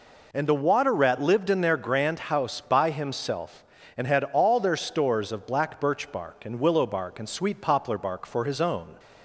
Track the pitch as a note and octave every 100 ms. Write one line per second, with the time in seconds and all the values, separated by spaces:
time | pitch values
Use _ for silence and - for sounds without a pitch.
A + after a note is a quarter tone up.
0 | - - - C3+ D3 D3 D3 A3 C#4 F#3+
1 | C3 B2+ C#3+ G#3 F#3 F#3+ E3+ D#3 A2+ C3+
2 | D3 D#3+ - D3+ B2 - - C3 E3 D3
3 | C#3+ B2+ - G2 E2+ - _ - - -
4 | B2+ C#3 C#3 C#3+ G3 A#3+ F#3+ D#3 - E3
5 | C#3 A2 G2+ A2 - C3+ D#3 - C#3+ C#3+
6 | - G2 E2 - G#2+ A#2+ D3+ D#3+ A#2+ F#2+
7 | F2+ - A2 - G3 G3 - C#3 - G#2
8 | F#2+ F#2 - A#2+ B2 C3+ E3+ A2 E2 -
9 | - -